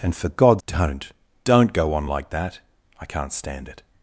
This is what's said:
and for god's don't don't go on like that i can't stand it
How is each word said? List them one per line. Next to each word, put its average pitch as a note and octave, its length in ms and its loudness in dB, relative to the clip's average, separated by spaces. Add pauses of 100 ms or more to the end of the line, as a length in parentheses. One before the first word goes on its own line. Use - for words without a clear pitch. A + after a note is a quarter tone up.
and F2 120 -2
for - 140 -6
god's A2+ 360 4
don't D#2 460 -4 (320)
don't A#2+ 280 4
go D#2+ 220 0
on D2+ 140 -4
like C#2+ 240 -6
that E2 300 -8 (380)
i - 60 -16
can't C#2+ 280 -8
stand C2+ 360 -12
it - 140 -20 (200)